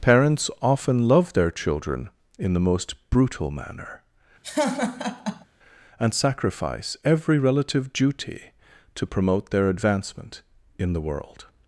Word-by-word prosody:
Parents 135 +5 +6
often 130 -2 +3
love 175 +8 +5
their 85 -2 +3
children 75 -5 -4 0.3
in 95 -2 -1
the 90 0 +2
most 90 0 0 0.2
brutal 125 - +2
manner, 70 -2 -12 2.0
and 115 -2 +1
sacrifice 135 -1 -1
every 155 +1 +3
relative 135 0 +1
duty 135 0 -2 0.4
to - - -3
promote 95 0 0
their 100 -1 +2
advancement 100 +1 -2 0.4
in 90 -1 -2
the 85 - -2
world. 75 -2 -8
115 Hz, 115 wpm, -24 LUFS, 90-135 Hz, 2.0 s, Parents